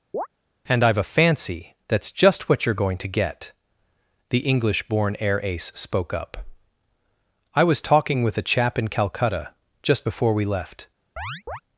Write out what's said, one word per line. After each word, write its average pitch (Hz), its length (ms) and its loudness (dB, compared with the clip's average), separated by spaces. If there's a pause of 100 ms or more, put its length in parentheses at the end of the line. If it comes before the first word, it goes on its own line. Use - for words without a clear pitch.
(680)
"And 120 140 4
I've 113 160 4
a 95 60 0
fancy 151 720 0 (120)
that's - 220 0
just - 380 4
what - 180 2
you're 104 180 0
going 92 140 0
to 101 100 -8
get!" 92 440 -4 (800)
the 123 80 2
English 117 500 0
born 107 320 0
air 101 240 0
ace 90 320 -2
spoke - 360 -4
up. - 260 -8 (1160)
"I 151 80 4
was 170 180 4
talking 147 440 2
with 110 120 0
a 104 60 -2
chap - 340 0
in 110 120 -2
Calcutta, 101 680 -2 (280)
just - 220 0
before 113 300 0
we 104 140 0
left. 95 400 -6 (920)